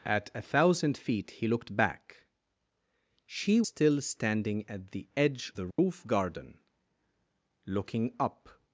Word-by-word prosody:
At 105 -1 0
a - - -7
thousand 160 -1 +4
feet 105 -4 -3
he 115 - -4
looked 115 -2 -2
back; - - -1 1.0
she 215 +3 +3
still 150 -9 +3
standing 110 -3 -1
at 95 -3 -11
the 100 -1 -9
edge 140 -3 +1
the 95 - -6
roof 170 - 0
garden, 95 -4 -2 1.1
looking 115 +5 -3
up. - - -3
115 Hz, 125 wpm, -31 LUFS, 100-150 Hz, 1.1 s, thousand